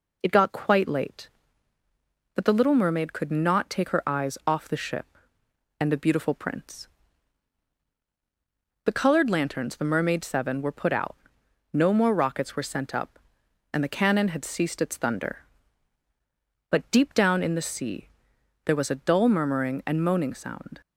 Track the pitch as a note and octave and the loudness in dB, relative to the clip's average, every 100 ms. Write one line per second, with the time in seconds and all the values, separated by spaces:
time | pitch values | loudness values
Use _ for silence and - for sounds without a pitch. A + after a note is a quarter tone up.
0 | _ _ F3+ G3+ F#3+ - - G3+ - C#3+ | _ _ 2 4 4 -2 2 2 2 -2
1 | - - - _ _ _ _ _ _ _ | -4 -10 -20 _ _ _ _ _ _ _
2 | _ _ _ - G3 G#3+ C4 C#4 F3+ E3 | _ _ _ -2 2 4 4 4 4 0
3 | D#3+ - D3+ D3+ E3+ F#3+ - - F3+ F3 | -4 -6 -2 0 2 0 -2 -4 -2 -2
4 | - C#3+ C#3 - - D#3 - D3+ - C3+ | -2 -2 -4 -2 -2 -2 -2 -6 -6 -8
5 | - _ _ _ _ _ _ _ D3+ D3 | -10 _ _ _ _ _ _ _ -2 0
6 | D#3 D#3 - C#3+ - - - - - _ | 2 0 0 -4 -4 -6 -12 -20 -20 _
7 | _ _ _ _ _ _ _ _ _ _ | _ _ _ _ _ _ _ _ _ _
8 | _ _ _ _ _ _ _ _ - - | _ _ _ _ _ _ _ _ -4 2
9 | C4+ D#4 C#4 F3 C#3+ - A#2+ - D3+ D#3 | 4 4 4 0 0 -4 -8 -4 0 0
10 | E3+ E3+ - C3+ C3 C3 C#3+ - E3+ C3+ | 0 -2 -2 -4 -2 -4 -4 -2 -2 -2
11 | - - _ _ _ _ _ D3+ E3+ G#3+ | -4 -12 _ _ _ _ _ 2 2 4
12 | A#3 F#3+ C3+ - C3+ - C#3 D3 C3+ B2+ | 2 2 0 0 -6 -6 -6 -6 -4 -6
13 | - _ _ _ _ _ _ D3+ C#3+ - | -8 _ _ _ _ _ _ -4 -4 0
14 | G3 G3+ G3+ D#3 - - E3+ - D#3 - | 2 2 0 -4 -8 -4 -4 -2 -6 -2
15 | A#2+ G#2 - - _ _ _ _ _ _ | -4 -2 -6 -10 _ _ _ _ _ _
16 | _ _ _ _ _ _ _ D#3+ - A#3+ | _ _ _ _ _ _ _ -2 2 2
17 | C#4 - F#3+ F#3 E3+ E3 - - A#2+ F#2+ | 4 4 4 2 0 -2 -6 -8 -8 -8
18 | - _ _ _ _ _ - D3 C#3 C#3 | -12 _ _ _ _ _ -2 -2 -2 -2
19 | - F3 A#3+ F#3 D3 C3+ C3 C3+ - D#3+ | 2 4 4 4 0 0 -2 -4 -4 -2
20 | E3+ F#3 C3+ C3+ - - - - _ | 0 0 -2 -6 -12 -12 -16 -18 _